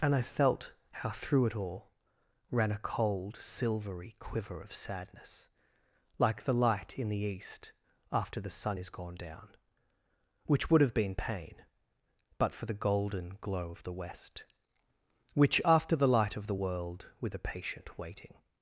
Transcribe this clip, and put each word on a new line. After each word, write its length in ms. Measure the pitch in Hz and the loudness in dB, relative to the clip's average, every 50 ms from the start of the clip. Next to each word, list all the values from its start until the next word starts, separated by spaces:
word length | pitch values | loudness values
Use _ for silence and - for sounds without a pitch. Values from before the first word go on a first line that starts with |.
And 140 | 151 143 143 | 4 4 2
I 80 | 131 120 | 2 0
felt 500 | - - - 143 131 - - - - - _ _ _ | -2 2 4 4 4 4 2 -6 -16 -16 _ _ _
how 200 | - - - 110 | -14 -6 -6 -6
through 340 | - - - - 143 135 127 | -4 -4 -2 2 4 4 4
it 100 | 113 101 | 4 2
all 360 | 110 98 87 87 98 - _ _ _ _ _ _ _ _ _ _ _ _ _ | -2 -4 -4 -6 -8 -12 _ _ _ _ _ _ _ _ _ _ _ _ _
ran 220 | 127 120 110 104 | 0 0 2 2
a 80 | 104 104 | 0 -2
cold 580 | - - - - 113 107 101 92 92 101 110 | -4 -4 0 2 2 2 2 0 -4 -8 -10
silvery 800 | - - - - - 127 117 110 107 104 104 92 87 90 107 - | -8 0 2 2 2 4 2 0 -2 -4 -6 -8 -8 -10 -12 -14
quiver 420 | _ - - - 117 98 - 95 80 | _ -12 -6 -4 -4 -4 -4 -10 -10
of 140 | 82 - - | -10 -4 -4
sadness, 760 | - - - 98 92 90 - - - - - - - - _ _ _ _ _ _ _ _ _ _ _ _ _ _ | -4 -2 -2 -6 -8 -8 -12 -16 -16 -12 -12 -12 -12 -12 _ _ _ _ _ _ _ _ _ _ _ _ _ _
like 260 | - 131 110 110 - - | 0 0 0 0 -2 -2
the 120 | - 123 | 0 2
light 420 | 120 123 120 107 95 - - - | 4 4 4 2 2 -4 -10 -6
in 100 | - 120 | -4 -2
the 160 | 107 104 101 104 | -2 0 0 -2
east 480 | 104 98 90 - - - - - - _ _ _ _ _ _ _ _ | -2 -4 -6 -10 -12 -12 -14 -14 -18 _ _ _ _ _ _ _ _
after 300 | - 117 95 - - 110 | -2 -2 -2 -2 -6 -6
the 80 | 95 95 | -4 0
sun 300 | - - - 110 101 | 0 0 2 0 -2
is 100 | 90 90 | -2 -6
gone 280 | - - - 90 87 90 | -8 -8 -10 -10 -10 -8
down, 400 | 90 87 80 78 90 - - - _ _ _ _ _ _ _ _ _ _ _ _ _ _ _ _ _ _ | -10 -10 -10 -10 -14 -16 -20 -20 _ _ _ _ _ _ _ _ _ _ _ _ _ _ _ _ _ _
which 240 | - 147 135 - - | 2 2 2 6 6
would 120 | 165 151 | 8 8
have 120 | 147 123 - | 8 6 4
been 220 | 120 104 95 95 | 0 0 0 -2
pain, 480 | - - - 110 90 80 - - - - _ _ _ _ _ _ _ _ _ _ _ _ _ _ | -4 -4 -4 -6 -6 -8 -12 -16 -18 -20 _ _ _ _ _ _ _ _ _ _ _ _ _ _
but 160 | _ - 98 - | _ 0 0 0
for 120 | - 113 | -4 -4
the 80 | 107 104 | -4 -4
golden 640 | 104 - 104 101 101 101 101 101 92 87 87 95 - | 0 2 2 4 4 2 0 -4 -4 -6 -8 -10 -8
glow 300 | - 104 95 92 87 85 | -4 -2 -2 -2 -2 -4
of 120 | 85 - - | -8 -8 -8
the 80 | 92 | -8
west, 540 | 87 90 87 87 - - - - _ - - _ _ _ _ _ _ _ _ _ _ _ _ _ _ _ _ _ - | -6 -6 -8 -8 -8 -12 -12 -12 _ -16 -20 _ _ _ _ _ _ _ _ _ _ _ _ _ _ _ _ _ 4
which 280 | 143 147 139 - - - | 4 4 6 4 2 6
after 320 | 170 165 156 - - 170 | 6 6 6 6 2 2
the 100 | 135 139 | 4 4
light 300 | 131 127 113 107 104 - | 6 6 4 4 2 -2
of 100 | 110 98 | -6 -4
the 80 | 104 101 | -4 -2
world 560 | 95 98 92 90 87 87 87 87 92 - - _ _ | -2 0 -2 -2 -2 -4 -6 -8 -10 -14 -18 _ _
with 140 | 123 107 - | -6 -4 -4
a 60 | - | -4
patient 580 | - - - 92 - - - - - - - - | -6 -6 -6 -6 -8 -8 -10 -8 -12 -14 -12 -10
waiting. 400 | 87 82 90 - - - - _ _ _ _ _ | -10 -10 -12 -14 -16 -18 -20 _ _ _ _ _